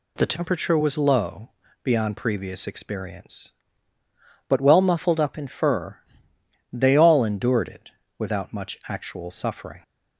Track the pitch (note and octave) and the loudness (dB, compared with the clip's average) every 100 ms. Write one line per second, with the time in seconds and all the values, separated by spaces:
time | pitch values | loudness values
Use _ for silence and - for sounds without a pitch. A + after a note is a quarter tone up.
0 | _ - A#2+ - F3 F3 - D#3+ D3 D3+ | _ -4 -2 -2 -4 -4 0 0 0 0
1 | C#3+ B2+ F2 F2 A2 _ _ _ C3 A#2 | 2 2 0 -8 -18 _ _ _ -2 0
2 | A2 G#2 A#2 G#2 F#2+ F#2 - - - G2 | 0 -2 -4 -4 -6 -4 -4 -4 -6 -8
3 | F#2 F2+ - - - _ _ _ _ _ | -8 -12 -12 -12 -12 _ _ _ _ _
4 | _ _ _ _ _ C3+ C#3 E3+ F#3+ E3+ | _ _ _ _ _ 2 6 6 6 2
5 | - D#3+ D3+ - C#3 - D3+ G#2+ F2 - | 0 0 0 -2 -12 -2 0 0 -4 -16
6 | _ _ _ _ _ _ _ B2 C3 C#3 | _ _ _ _ _ _ _ 0 4 6
7 | E3 D3+ A2+ G2+ A#2+ B2 D#2+ - - _ | 6 6 2 0 0 0 -2 -10 -20 _
8 | _ _ G#2 G#2 F#2 G#2+ F#2+ - - G2+ | _ _ -4 -4 -4 -8 -8 -10 -10 -10
9 | - F#2 F2 - A2+ - - - _ _ | -8 -10 -8 -4 -6 -6 -14 -16 _ _
10 | _ | _